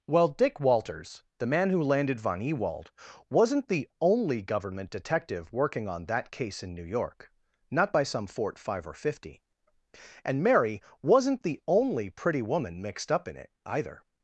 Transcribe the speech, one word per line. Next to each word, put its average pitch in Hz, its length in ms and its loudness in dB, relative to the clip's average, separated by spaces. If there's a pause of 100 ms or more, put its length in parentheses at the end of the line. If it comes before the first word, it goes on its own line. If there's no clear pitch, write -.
Well, 170 220 6
Dick - 300 2
Walters, 113 640 0 (140)
the - 80 -2
man 165 240 2
who 185 120 2
landed 139 380 2
von 98 220 -2
Ewald, 104 500 -4 (380)
wasn't 233 380 4
the 160 200 -2 (140)
only 175 400 2
government 95 480 -4
detective 101 640 -4
working 120 360 -2
on 87 180 -6
that 113 260 -4
case 107 320 -8
in 92 100 -10
New 85 120 -12
York - 460 -6 (380)
not 180 220 2
by 147 120 2
some 113 220 -4
fort 101 320 -6
five 95 280 -6
or 76 80 -10
fifty - 480 -8 (840)
and 139 200 -2
Mary 135 380 2 (200)
wasn't 254 400 4
the 156 240 -2
only 170 440 2
pretty 147 320 -2
woman 104 400 -4
mixed - 280 -10
up 165 180 0
in 76 80 -12
it, 65 140 -16 (160)
either. 98 380 -6 (200)